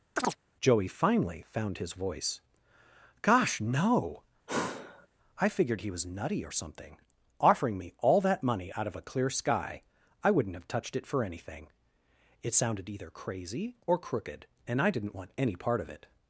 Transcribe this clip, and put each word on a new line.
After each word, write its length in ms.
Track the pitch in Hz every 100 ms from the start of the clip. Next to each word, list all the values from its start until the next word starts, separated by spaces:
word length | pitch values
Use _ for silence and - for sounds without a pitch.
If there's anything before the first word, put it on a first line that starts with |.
| _ - - - _ _
Joey 280 | 131 113 95
finally 560 | - 170 226 95 82 -
found 300 | 113 107 90
his 160 | 87
voice. 480 | 90 95 76 - - _ _ _ _ - - - _
"Gosh, 400 | - 247 214 -
no! 640 | 110 131 202 240 85 - _ _ - - - - - - _ _ _ -
I 120 | 208
figured 320 | - 139 107
he 100 | 104
was 160 | 87 90
nutty 400 | 92 135 190 78
or 80 |
something. 480 | - 82 - 76 - _ _ _ _
Offering 380 | 156 - 127 98
me 140 | 85 _
all 240 | 120 180
that 220 | 190 190
money 280 | 127 107 87
out 120 | - 107
of 80 |
a 60 | -
clear 300 | - 135 131
sky. 500 | - - 110 78 - _ _ _ _
I 60 | 196
wouldn't 260 | 190 101
have 120 | 87 -
touched 280 | 120 -
it 120 | 131 -
for 160 | 139
anything. 460 | 104 82 - 76 76 _ _ _ _ _ _ _
It 100 | 120
sounded 340 | - 120 101 95
either 220 | 101 82
crazy 680 | - - 92 87 123 226 - -
or 100 | 175
crooked, 480 | - 113 - 73 - _ -
and 120 | 120
I 120 | 185
didn't 260 | 123 101
want 160 | 95 92 -
any 180 | 131
part 240 | 87 - 117
of 100 | 73
it." 180 | 76 - _